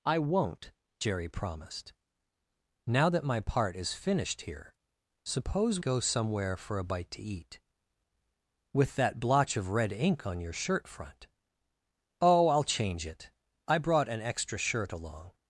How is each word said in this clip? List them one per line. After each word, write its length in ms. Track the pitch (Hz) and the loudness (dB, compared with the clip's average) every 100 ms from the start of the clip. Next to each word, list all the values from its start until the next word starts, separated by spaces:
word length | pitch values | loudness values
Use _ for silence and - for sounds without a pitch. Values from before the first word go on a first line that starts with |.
"I 120 | 147 165 | 2 2
won't," 520 | 147 190 113 - - _ _ _ | 2 2 0 -4 -16 _ _ _
Jerry 300 | 110 92 85 | 0 0 -4
promised. 640 | - 95 78 80 - - _ _ _ _ _ _ _ _ _ - | -4 -6 -6 -10 -14 -14 _ _ _ _ _ _ _ _ _ 0
"Now 220 | 123 165 | 4 4
that 140 | 170 | 2
my 160 | 143 117 | 0 -2
part 360 | - 127 101 | 0 0 0
is 180 | 90 87 | -2 -6
finished 480 | - - 196 - - | -4 -2 0 -2 -6
here, 320 | - 76 - _ _ _ _ _ | -8 -12 -16 _ _ _ _ _
suppose 560 | - 131 - 190 226 190 | -6 -4 -2 0 0 0
go 220 | 139 127 | 0 0
somewhere 560 | - 120 110 104 95 92 | 0 0 0 0 0 -4
for 220 | - 104 | -4 -4
a 60 | |
bite 280 | 90 90 87 | -2 -4 -6
to 100 | - | -10
eat?" 380 | 104 95 - - _ _ _ _ _ _ _ _ _ _ _ | -8 -8 -10 -20 _ _ _ _ _ _ _ _ _ _ _
"With 220 | 135 135 - | 2 2 2
that 240 | 120 - | 0 0
blotch 360 | 120 135 135 117 | 2 4 4 -2
of 140 | 92 | 0
red 220 | 110 107 | 0 0
ink 340 | 98 165 180 101 | 0 0 0 -2
on 140 | 87 | -6
your 120 | 85 | -6
shirt 360 | - - 185 - | -6 -2 -4 -4
front?" 400 | - 73 - - _ _ _ _ _ _ _ _ _ | -14 -14 -16 -20 _ _ _ _ _ _ _ _ _
"Oh, 280 | 196 175 170 | 6 8 8
I'll 160 | 147 | 4
change 420 | 143 - 104 87 80 | 2 0 -2 -2 -6
it. 240 | 80 - _ _ _ - | -10 -20 _ _ _ 0
I 100 | 160 | 0
brought 300 | 147 160 139 | 4 2 2
an 140 | 113 | -2
extra 360 | 113 - - 107 | -4 -4 -4 -4
shirt 340 | - 117 98 | -2 -2 -2
along. 400 | 85 80 78 87 _ | -6 -8 -12 -16 _